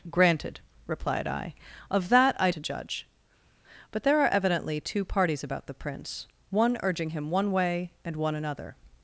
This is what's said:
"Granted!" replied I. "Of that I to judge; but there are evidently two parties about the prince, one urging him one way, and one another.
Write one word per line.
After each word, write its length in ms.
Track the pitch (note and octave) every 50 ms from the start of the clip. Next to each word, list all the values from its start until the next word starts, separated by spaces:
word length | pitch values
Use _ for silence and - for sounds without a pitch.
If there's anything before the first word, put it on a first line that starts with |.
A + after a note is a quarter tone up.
| - F3
"Granted!" 520 | - F3 F3+ F3 E3 D3 - - - - - _ _ - -
replied 400 | - D#3 - - D3 B2+ A2 -
I. 260 | - C3+ - - - - - - - - - - -
"Of 180 | - G3 F3+ F3
that 260 | A#3+ B3+ C4 C4+ - -
I 80 | F#3 F#3
to 80 | F3 D#3+
judge; 480 | - - - - - - - - - _ _ _ _ _ _ _ _ _ _ _ _ - - - - _
but 100 | - G#3+
there 180 | - C4+ D4 D4+
are 80 | C#4+
evidently 520 | - - G3 F3+ F#3 F3 E3 - D#3 D3+ D3+
two 260 | - - - G#3 G3
parties 380 | - - G3+ F#3 E3+ D3+ C#3 -
about 240 | B2+ C3+ C#3+ -
the 100 | - C3+
prince, 480 | _ - D3 C#3 - D3+ - - - - _ _ _ _ _
one 260 | F#3+ G#3 A3+ A#3+ B3 -
urging 280 | - F#3 F3 - E3 D#3+
him 200 | D#3+ D#3 D3 D3+
one 220 | E3+ F#3+ G3+ G3+
way, 400 | F#3+ F#3+ F3+ F3 F3 F3 F3+ F3 _ _ _
and 120 | E3+ D#3+
one 180 | D3+ D#3 D#3 D3+
another. 440 | D3+ D3+ D3+ C#3+ - - - - _ - - - _